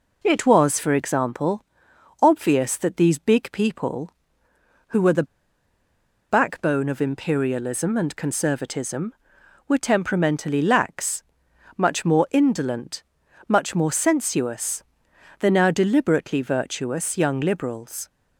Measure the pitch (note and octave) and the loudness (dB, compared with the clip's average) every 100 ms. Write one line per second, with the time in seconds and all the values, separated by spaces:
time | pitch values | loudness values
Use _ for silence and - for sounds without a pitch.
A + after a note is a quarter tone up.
0 | _ _ G#4 D4+ C4 G3+ D3 - D#3 C#3+ | _ _ -2 2 6 6 6 0 0 0
1 | - C#3 B2+ A#2 D3 G#3 _ _ _ _ | 0 -2 -2 -2 -4 -4 _ _ _ _
2 | _ _ D4+ D#4+ - C3+ B2+ - F3 - | _ _ 4 4 2 2 0 -4 -4 2
3 | E3+ D3+ - A#3 - - G#3+ - - A#2+ | 2 2 2 2 0 -4 -4 -2 -8 -8
4 | E3 _ _ _ _ _ _ _ _ A3 | -12 _ _ _ _ _ _ _ _ 2
5 | F#3 E3+ D3 _ _ _ _ _ _ _ | 4 2 -2 _ _ _ _ _ _ _
6 | _ _ _ G#3+ A#3 - D#3+ C#3+ C#3 C3+ | _ _ _ 0 0 -2 -2 0 -2 -2
7 | C#3+ C#3 - C#3+ C3+ B2+ B2 B2 F3 A3+ | -4 -4 -2 0 0 -2 -4 -4 -2 0
8 | D#3+ - D3 - D#3 C#3 B2+ D3 B2+ B2+ | -2 -4 -6 -2 -2 -2 -6 -8 -8 -8
9 | G3+ _ _ _ _ _ _ C#4 - G#3 | -8 _ _ _ _ _ _ -2 2 0
10 | F3+ F#3 D#3+ D3+ D#3 C#3+ E3 A#3+ A#2 - | 0 0 0 0 -2 -2 2 0 0 -6
11 | - - _ _ _ _ - - F3+ D3+ | -8 -8 _ _ _ _ -18 -2 -2 0
12 | F3 D#3 - C#4 C#4+ F3 C3+ A#2+ - - | 2 2 2 2 2 0 -4 -6 -8 -16
13 | _ _ _ _ - G3+ F3 F3+ D#3 - | _ _ _ _ 0 0 0 -2 0 0
14 | - D#4 - C#3+ B2 A#2 - - _ _ | 0 0 0 -4 -4 -6 -8 -10 _ _
15 | _ _ - - G3+ F#3+ F#3 F3 G3 C4+ | _ _ -20 -2 2 4 4 2 2 2
16 | - D#3 - C#3+ B2+ C3 - - B2 C#3+ | 2 0 0 -4 0 -2 -2 -6 -6 -6
17 | - - D3+ C3+ D#3 G3 C3 A2+ A#2 - | -6 -2 -2 0 -2 -4 -6 -10 -14 -16
18 | - _ _ | -16 _ _